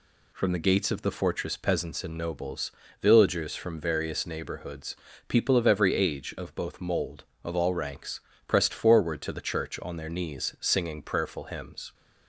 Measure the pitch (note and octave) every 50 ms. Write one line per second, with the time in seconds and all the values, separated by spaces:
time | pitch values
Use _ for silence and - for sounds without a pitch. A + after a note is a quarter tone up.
0 | _ _ _ _ _ _ _ - - F#2 F2+ F2 D#2 F#2+ F#2+ G2 - - A2 F#2
1 | - G2 - - G2 F2+ E2+ - - E2 - - - - F#2+ E2+ E2+ E2+ D2+ -
2 | - E2 D#2+ D#2+ E2+ E2 D2+ - C#2 C2+ C2+ - - - _ _ - - - _
3 | - G2+ A2+ A2+ G2+ F2+ F2 E2+ D#2+ D2+ - - - F2+ E2 D#2+ E2 E2+ E2 D#2+
4 | D#2+ D#2+ D#2 - - F2 D#2+ D#2+ D#2+ D#2 D#2+ D2+ - D2 C#2+ C#2+ C#2+ - - _
5 | - - - - _ _ - A#2+ A2+ - C3 B2 A2+ A#2 G#2 G2 G#2+ F#2 C2+ D#2+
6 | G2 E2+ D2 C#2 C2+ - - - F2+ E2+ _ - F2 E2+ - - F2+ F2 F2+ E2
7 | D2 C2+ C#2+ C#2+ - _ _ _ - E2+ E2+ F2 F2 F#2 F2+ E2+ D2+ C#2+ C#2 -
8 | - - - - _ _ _ _ _ - - G2+ - - - - - A2+ A#2 A2
9 | F2 E2 D#2 D2 - - D#2 D2+ - - - E2 D2+ - - - - F2 F2 E2
10 | D#2 D#2+ E2+ F2+ F2+ D#2+ C#2+ C2 - - - _ - - - G2 F2 E2 D#2 D#2
11 | - - - E2+ D#2 - - D#2 D2 - E2+ D2+ C#2+ D2 D#2 - - - _ _
12 | _ _ _ _ _